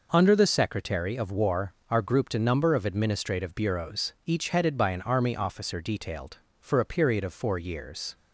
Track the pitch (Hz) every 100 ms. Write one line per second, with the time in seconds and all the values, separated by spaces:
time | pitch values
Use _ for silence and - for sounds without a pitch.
0 | _ 170 185 208 202 - 107 104 - 92
1 | 90 127 95 98 104 90 98 _ _ 117
2 | 98 131 - 113 113 127 160 139 98 95
3 | 107 101 - 95 90 - 107 87 82 107
4 | - _ - 165 - 175 170 135 101 90
5 | 110 127 120 113 95 - - 90 85 104
6 | - 78 65 - _ _ - 135 110 -
7 | 151 107 92 - 120 92 85 80 58 82
8 | - - _